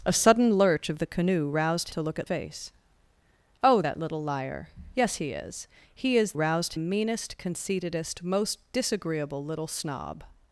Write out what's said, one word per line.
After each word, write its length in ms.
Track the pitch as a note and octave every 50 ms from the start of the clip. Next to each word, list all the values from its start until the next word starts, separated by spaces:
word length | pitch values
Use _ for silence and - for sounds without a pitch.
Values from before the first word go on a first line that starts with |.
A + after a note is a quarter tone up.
| -
A 80 | F#3 F3+
sudden 440 | - - A3+ A3+ A3+ B3 A#3 G#3
lurch 320 | F#3+ G3 F#3+ D#3+ D3+ - -
of 80 | D#3
the 80 | D3+ E3+
canoe 420 | - - F#3 F3 F#3 F#3+ E3+ D3
roused 420 | C#3+ C#3+ D#3 D#3 D#3+ E3 E3+ - -
to 120 | - E3+
look 180 | D#3 D#3 D3+ -
at 100 | -
Face: 480 | - F#3 D3+ - D3+ D3+ - - - _ _ _ _ _ _ _ _ _ _ _ _ _ _ _ _ _ _ -
"Oh, 180 | C4+ B3+ G#3+
that 200 | E3 D3 - -
little 240 | E3 D#3 D#3+ D#3
liar! 480 | D3+ D3+ C#3+ C3+ C3 C3+ C#3 - - - - - - - -
Yes, 220 | B3+ B3 G3 -
he 160 | - E3+ C#3
is! 360 | G2+ D2 - F2+ - - - _ _ - - _ _
He 220 | - - C4 B3+
is 160 | A#3 G#3+ F#3+
roused 420 | - D3 D#3 D#3 D#3+ E3+ E3+ - -
meanest, 600 | D#3+ D#3+ E3+ G3 G#3 A3 A3+ G#3 F#3 - - -
conceitedest, 840 | - - F#3 E3+ - - - G3 F#3 F3+ E3+ E3 E3 E3 - - -
most 360 | F3 F3+ F#3 G3+ G#3+ G#3 - _ _ _
disagreeable 720 | - B3 B3+ - A3+ F#3+ - E3 D#3+ D#3 D3 C#3 D3 C#3 C#3+
little 220 | D3+ D#3+ D#3 D#3+ D#3
snob 560 | - - - D#3+ C3+ - D2+ D2 - D#3+ - - - _ _ _